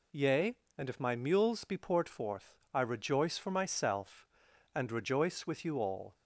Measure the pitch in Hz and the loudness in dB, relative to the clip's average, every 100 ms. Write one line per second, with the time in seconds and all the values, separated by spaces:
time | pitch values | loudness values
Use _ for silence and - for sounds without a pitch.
0 | _ 147 139 135 202 247 _ - 131 - | _ 0 4 4 2 -4 _ -8 -8 -2
1 | 127 120 131 190 220 220 - 190 - 175 | -2 0 2 4 4 0 -6 -8 2 2
2 | 165 - 110 98 - _ _ 139 123 117 | 2 -4 -6 -6 -10 _ _ -2 0 -2
3 | - 139 165 - 202 190 190 - 131 101 | 2 2 2 -2 -2 -2 -2 0 2 0
4 | 98 - _ _ _ _ _ 156 127 113 | -2 -16 _ _ _ _ _ -4 -2 -2
5 | 101 135 170 - - 156 165 143 101 95 | 0 0 0 -2 -8 -6 -4 -2 -2 -4
6 | 98 _ | -10 _